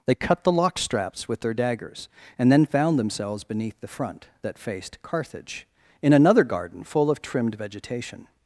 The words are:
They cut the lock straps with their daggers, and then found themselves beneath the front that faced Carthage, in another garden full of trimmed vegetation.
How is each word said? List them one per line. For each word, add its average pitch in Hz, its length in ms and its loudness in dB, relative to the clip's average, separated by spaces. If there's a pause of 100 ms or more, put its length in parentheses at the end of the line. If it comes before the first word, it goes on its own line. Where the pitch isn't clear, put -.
They 131 80 2
cut - 300 0
the 180 80 2
lock 175 260 0
straps - 500 -6
with 117 140 -6
their 113 120 -4
daggers, 117 540 -6 (300)
and 127 140 6
then 147 140 8
found 151 320 0
themselves 104 460 -4
beneath 110 380 -8
the 110 60 -14
front - 400 -10 (160)
that 101 160 -8
faced - 420 -12
Carthage, - 680 -10 (360)
in 147 100 6
another 170 320 8
garden 87 380 -6
full 147 280 0
of 143 100 -2
trimmed 113 340 -4
vegetation. 104 760 -12 (160)